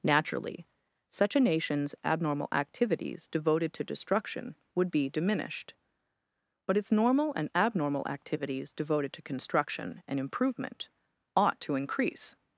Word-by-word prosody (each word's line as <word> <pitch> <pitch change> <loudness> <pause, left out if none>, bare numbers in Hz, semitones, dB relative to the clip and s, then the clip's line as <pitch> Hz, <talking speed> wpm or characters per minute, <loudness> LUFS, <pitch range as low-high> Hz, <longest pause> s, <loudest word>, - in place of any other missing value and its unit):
Naturally, - - +2 0.4
such 200 +4 +1
a 285 - +7
nation's 150 - +2
abnormal 150 -3 +1
activities 165 - -1
devoted 160 0 +1
to - - -4
destruction - - -2 0.2
would 180 0 +2
be 145 -4 +2
diminished; 175 +9 -2 0.9
but 190 - +2
its 210 +1 0
normal 255 +7 +5
and 150 - -2
abnormal 170 -8 +2
activities 140 -2 -4
devoted 150 -3 -1
to 160 - -11
construction 150 +4 -2
and 135 0 -2
improvement 250 - -2 0.5
ought - - +5
to 145 - -2
increase. 135 +1 -2
155 Hz, 125 wpm, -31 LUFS, 145-200 Hz, 0.9 s, a